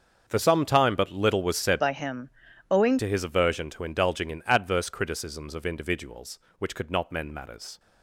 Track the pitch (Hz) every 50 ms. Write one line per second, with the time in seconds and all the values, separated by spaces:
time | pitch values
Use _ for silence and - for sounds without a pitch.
0 | _ _ _ _ _ _ - 107 - 165 165 160 143 - 139 139 135 120 104 92
1 | 98 - 90 95 101 107 101 95 90 87 87 - - 101 90 - 147 139 139 -
2 | 143 139 127 123 123 - _ - - - - - _ _ 190 190 214 240 262 254
3 | 113 95 101 95 87 85 78 92 87 85 82 - 82 76 - - 90 80 80 92
4 | 92 90 85 - 85 80 80 80 - - 123 117 98 90 95 87 87 - - -
5 | 101 80 78 - - 82 73 82 76 73 76 80 78 87 85 76 76 85 87 80
6 | 76 64 60 62 64 - - _ _ _ _ _ 98 - - - 90 80 90 90
7 | 85 _ 87 82 78 76 73 73 67 60 58 57 - - - _ _ _ _ _